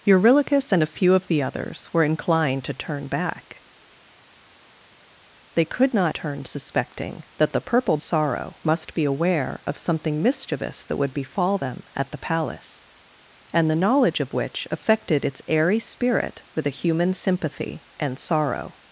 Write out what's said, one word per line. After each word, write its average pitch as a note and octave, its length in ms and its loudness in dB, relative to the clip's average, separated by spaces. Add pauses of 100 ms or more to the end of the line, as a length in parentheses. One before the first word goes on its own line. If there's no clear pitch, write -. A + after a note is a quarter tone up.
Eurylochus B3 640 4
and F3+ 100 4
a D#3 140 -2
few F3+ 180 4
of F#3 140 2
the D3+ 160 2
others - 500 -6
were E3 100 4
inclined D#3 600 0
to - 100 -6
turn C#3+ 340 -6
back. - 540 -6 (1900)
They E3 100 4
could C4 260 2
not F3+ 220 2
turn C#3+ 380 -6
suspecting - 760 -6 (140)
that D3+ 120 4
the B2 100 0
purple A#3 400 0
sorrow D3+ 640 -2
must D#3 280 -2
be D#3+ 100 0
aware C#3+ 600 0
of - 120 -4
something D#3 440 -2
mischievous - 640 -2
that - 140 -4
would C#3 160 -2
befall F3+ 440 -2
them C3 280 -6 (120)
at - 160 -4
the C#3 60 -8
palace, - 720 -6 (640)
and D#3+ 180 4
the D#3 60 2
knowledge G3+ 420 2
of C3 140 -2
which B2 380 -4
affected F3 520 0
its C#3 240 -4
airy E3 320 2
spirit - 640 -2 (100)
with D3+ 140 -2
a C3+ 100 -4
human F3 360 2
sympathy - 720 -2 (120)
and C3 220 -4
sorrow. C3+ 560 -2 (160)